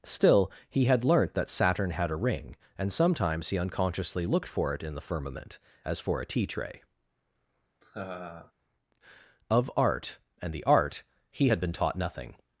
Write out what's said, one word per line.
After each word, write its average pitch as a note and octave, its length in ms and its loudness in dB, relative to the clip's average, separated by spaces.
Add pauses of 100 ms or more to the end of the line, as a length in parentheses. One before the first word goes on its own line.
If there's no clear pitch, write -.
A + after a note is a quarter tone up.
Still, G#2+ 480 6 (180)
he C3+ 160 2
had B2 200 2
learnt C3+ 280 4
that - 160 -2
Saturn F#2 420 2
had E2+ 180 -2
a D#2 60 -2
ring, D#2+ 400 -4 (220)
and G2 140 -2
sometimes F#2+ 580 0
he G2 80 0
unconsciously F2+ 680 -2
looked A#2+ 220 -2
for D2+ 260 -2
it C#2+ 80 -8
in D#2 140 -6
the D2 60 -8
firmament, C#2+ 580 -8 (260)
as E2 140 -4
for D2+ 220 -2
a C2 60 -8
tea G#2+ 200 -2
tray. - 360 -10 (2750)
Of A#2+ 260 2
art, F2 420 0 (240)
and E2+ 120 -4
the D2+ 100 -8
art, A2+ 400 2 (260)
he C3+ 200 2
had G2 140 2
been E2+ 120 -2
taught E2 240 0
nothing. F2 400 -6 (240)